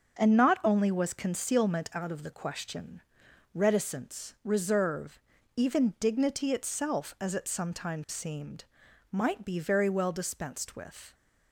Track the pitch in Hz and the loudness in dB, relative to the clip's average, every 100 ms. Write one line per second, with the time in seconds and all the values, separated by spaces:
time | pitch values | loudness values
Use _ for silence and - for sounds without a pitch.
0 | _ - 214 220 262 381 220 208 202 180 | _ 4 6 8 8 6 4 4 2 2
1 | 175 - 185 175 - 254 214 170 160 175 | -2 -2 -4 -4 0 2 2 0 -4 -8
2 | 170 156 151 - - - - 165 170 180 | -6 -8 -10 -8 -8 -8 -10 -10 -10 -16
3 | _ _ - - _ 165 208 208 - 143 | _ _ -20 -20 _ 2 2 2 0 -8
4 | - - - _ 196 208 180 208 185 147 | -10 -14 -14 _ -2 -2 2 2 2 -2
5 | 147 - _ _ _ - 254 311 247 - | -8 -16 _ _ _ 0 2 4 2 2
6 | 220 226 277 277 277 262 - - 294 226 | 0 2 0 0 -2 -2 -4 -4 -2 -2
7 | - - 190 190 - - 175 170 175 160 | -4 -6 -4 -4 -4 -4 -4 -6 -6 -8
8 | 151 - 160 151 143 143 - _ - _ | -8 -8 -8 -8 -10 -14 -18 _ -20 _
9 | _ 190 240 392 208 175 160 202 202 190 | _ -2 0 -2 -4 -4 2 2 4 2
10 | 180 175 - - 151 - - - - - | 0 -2 -6 -8 -10 -8 -10 -10 -14 -18
11 | - _ _ _ _ | -20 _ _ _ _